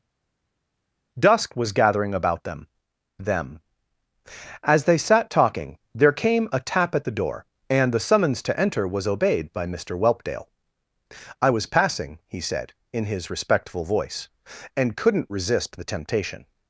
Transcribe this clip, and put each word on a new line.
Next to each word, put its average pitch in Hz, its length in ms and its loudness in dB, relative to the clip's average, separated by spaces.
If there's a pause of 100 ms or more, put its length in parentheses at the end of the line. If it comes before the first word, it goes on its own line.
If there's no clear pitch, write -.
(1200)
Dusk 208 380 4
was 113 160 -2
gathering 104 400 4
about 85 300 0
them 76 240 -10 (520)
them. 85 400 -4 (1040)
As 151 220 4
they 170 100 6
sat 220 340 2
talking, 87 480 0 (160)
there 139 200 6
came 226 400 0
a 131 80 0
tap 185 340 -2
at 143 80 0
the - 80 -6
door, 90 360 -4 (220)
and 135 240 2
the 117 60 0
summons 170 460 2
to - 160 -2
enter 143 260 0
was 95 220 -2
obeyed 101 440 -2
by 90 140 -4
Mister 87 300 -8
Whelpdale. 95 520 -2 (920)
'I 135 80 4
was 113 180 2
passing,' 90 600 -2
he 92 140 -8
said 73 320 -6 (180)
in 113 140 -4
his 98 260 -6
respectful 92 540 -2
voice, 90 460 -4 (460)
'and 127 220 0
couldn't 208 320 0
resist 98 460 -2
the 87 80 -12
temptation. 87 640 -6 (220)